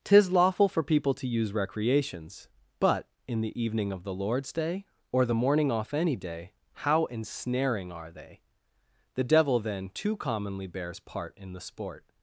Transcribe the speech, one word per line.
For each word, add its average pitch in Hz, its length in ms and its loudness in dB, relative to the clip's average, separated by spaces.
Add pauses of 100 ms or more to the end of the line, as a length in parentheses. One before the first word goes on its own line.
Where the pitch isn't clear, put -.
'Tis 202 280 8
Lawful 185 360 6
for 165 160 0
People 143 300 2
to - 140 -4
use 113 260 0
Recreations; 104 920 -2 (320)
but 151 280 2 (200)
in 113 140 0
the 110 200 -4
Evening 110 300 0
of 90 120 -6
the 95 100 -4
Lords 107 380 -2
Day, 170 340 -4 (260)
or 127 140 4
the 117 100 0
Morning 139 380 2
off 110 220 -2
any 156 220 0
Day, 87 380 -8 (200)
how 156 340 0
Ensnaring 117 840 -4
are 82 200 -12
they! 80 300 -18 (760)
The 131 80 -2
Devil 139 360 4
then 101 300 -4
too 208 280 -4
commonly 101 500 -4
bears 87 320 -8
part - 380 -10
in 95 160 -12
the 90 80 -12
Sport. 90 440 -10 (180)